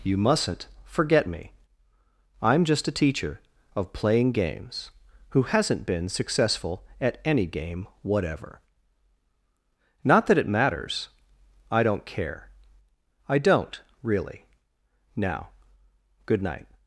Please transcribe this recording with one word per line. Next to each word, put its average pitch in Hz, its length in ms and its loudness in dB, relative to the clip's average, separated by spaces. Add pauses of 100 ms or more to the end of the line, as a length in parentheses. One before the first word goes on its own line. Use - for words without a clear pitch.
You 98 140 2
mustn't 101 500 2 (160)
forget 151 460 2
me. 82 260 -10 (880)
I'm 127 220 4
just 151 240 0
a 113 60 -4
teacher - 500 -2 (340)
of 98 180 -4
playing 120 380 2
games - 600 -6 (380)
who 135 140 4
hasn't 208 440 0
been 87 200 -2
successful - 760 -2 (180)
at 123 240 -2
any 131 220 0
game 85 400 -8 (160)
whatever. 92 580 -4 (1400)
Not 185 240 6
that 190 100 4
it 127 100 0
matters. 107 640 -2 (600)
I 113 100 2
don't 107 240 0
care. - 460 -10 (760)
I 139 120 2
don't, 143 420 2 (220)
really. 101 420 -2 (680)
Now, 92 340 -4 (760)
good 104 140 2
night." 85 260 -6 (200)